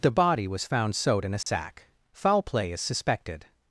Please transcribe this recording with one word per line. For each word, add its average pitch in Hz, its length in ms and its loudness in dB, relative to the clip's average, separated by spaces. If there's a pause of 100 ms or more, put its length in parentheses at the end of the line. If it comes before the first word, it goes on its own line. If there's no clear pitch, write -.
The 147 80 4
body 151 380 2
was 95 180 -4
found 113 300 0
sewed 104 300 0
in 98 100 -2
a - 20 -4
sack. 82 460 -6 (280)
Foul 196 300 2
play 104 300 -2
is 85 100 -6
suspected. - 640 -4 (240)